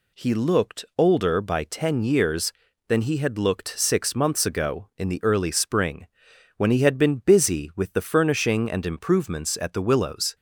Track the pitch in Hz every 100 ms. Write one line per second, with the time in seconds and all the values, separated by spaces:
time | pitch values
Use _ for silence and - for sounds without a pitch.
0 | _ - 127 110 135 170 104 - - -
1 | 170 165 90 87 101 82 76 - 160 139
2 | 110 143 85 82 - _ _ _ _ 113
3 | 117 151 143 104 101 92 - - - 110
4 | - 120 147 147 101 82 76 73 101 -
5 | 95 90 110 104 87 - - 110 90 71
6 | - _ _ - _ _ 104 127 143 135
7 | 147 139 - 202 - 80 73 98 95 -
8 | - 160 160 143 117 110 117 95 87 82
9 | - 185 143 78 80 - 85 101 95 131
10 | 78 - - -